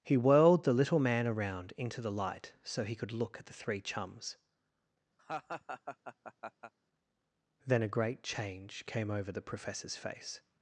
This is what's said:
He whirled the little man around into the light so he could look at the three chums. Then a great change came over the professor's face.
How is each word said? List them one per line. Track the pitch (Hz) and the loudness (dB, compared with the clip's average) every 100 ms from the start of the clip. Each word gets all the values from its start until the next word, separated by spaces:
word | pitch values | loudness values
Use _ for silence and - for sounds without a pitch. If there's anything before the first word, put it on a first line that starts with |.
He | - 135 | 2 4
whirled | 127 143 165 175 | 8 10 10 8
the | 151 | 6
little | 123 135 151 | 4 4 4
man | 123 117 120 | 4 2 2
around | 107 101 92 92 - | 0 -2 -4 -10 -8
into | 120 - | -6 -4
the | 110 | -4
light | 101 92 - - _ | -2 -2 -4 -14 _
so | - - | -8 -4
he | - | -4
could | 113 104 | -4 -6
look | 113 117 - | -4 -4 -6
at | |
the | - | -18
three | - - 101 | -10 -6 -4
chums. | - - 92 104 - - _ _ _ _ _ _ _ _ - 156 _ 165 - 127 - 131 - - 113 _ 113 _ 113 _ _ _ _ _ _ _ _ _ 127 | -4 -6 -8 -10 -14 -14 _ _ _ _ _ _ _ _ -10 -10 _ -12 -8 -10 -10 -12 -16 -16 -18 _ -16 _ -20 _ _ _ _ _ _ _ _ _ 0
Then | 123 | 2
a | 110 | 2
great | 117 113 135 | 0 -2 -4
change | - - 104 92 98 - - | -8 -6 -6 -10 -14 -14 -6
came | 117 104 | -4 -2
over | 104 98 | -2 -4
the | 92 | -8
professor's | - 113 - - - - | -8 -8 -8 -10 -10 -10
face. | - - - - _ _ | -10 -10 -12 -14 _ _